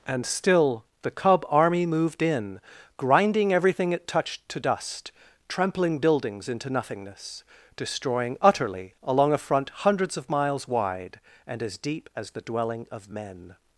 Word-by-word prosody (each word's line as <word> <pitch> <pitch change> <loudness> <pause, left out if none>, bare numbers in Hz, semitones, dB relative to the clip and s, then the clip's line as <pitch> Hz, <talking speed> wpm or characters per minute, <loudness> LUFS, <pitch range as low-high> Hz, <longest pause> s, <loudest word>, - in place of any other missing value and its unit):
And 130 -3 -4
still 145 - +3 0.2
the - - -3
cub 190 -2 +4
army 170 +4 +4
moved 160 -1 -1
in, 115 -13 -1 0.4
grinding 200 +9 +4
everything 180 0 +3
it 170 0 -4
touched - - -3
to - - -7
dust, - - -4 0.4
trampling 185 -4 -1
buildings 135 -11 0
into 125 +2 -6
nothingness, 100 -6 -7 0.3
destroying 125 +2 -3
utterly 95 - +3
along 140 +2 +3
a - - +4
front 140 -1 -1
hundreds 195 -3 +1
of 160 -3 -9
miles 145 -2 -1
wide, 95 -7 -3 0.3
and 120 -2 -8
as 105 -4 -6
deep 150 +8 -7
as 105 -3 -8
the - - -11
dwelling 115 0 -5
of 110 -4 -14
men! 95 -3 -13
140 Hz, 150 wpm, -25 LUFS, 115-170 Hz, 0.4 s, cub